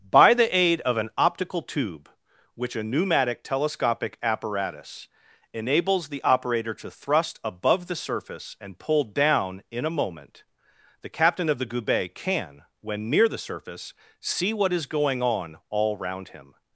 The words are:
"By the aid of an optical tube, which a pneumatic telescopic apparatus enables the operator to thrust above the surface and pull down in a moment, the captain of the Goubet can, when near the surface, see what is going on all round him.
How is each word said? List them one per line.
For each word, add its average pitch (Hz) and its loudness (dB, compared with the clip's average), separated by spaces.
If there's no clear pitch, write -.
"By 165 10
the 233 2
aid 175 2
of 120 2
an 110 -2
optical 175 0
tube, 98 -4
which 120 -6
a 110 -2
pneumatic 131 0
telescopic 135 -2
apparatus 98 -4
enables 156 0
the 143 -8
operator 120 0
to 101 -10
thrust - -2
above 131 0
the 175 -4
surface 98 -8
and 98 -14
pull 156 2
down 110 0
in 120 -4
a 160 -2
moment, 92 -6
the - -12
captain 165 2
of 135 0
the 127 -2
Goubet 113 0
can, 85 -6
when 107 -4
near 196 4
the 135 -6
surface, 87 -10
see - -4
what 196 0
is 165 -4
going 139 0
on 92 -2
all 107 0
round 92 -6
him. 69 -20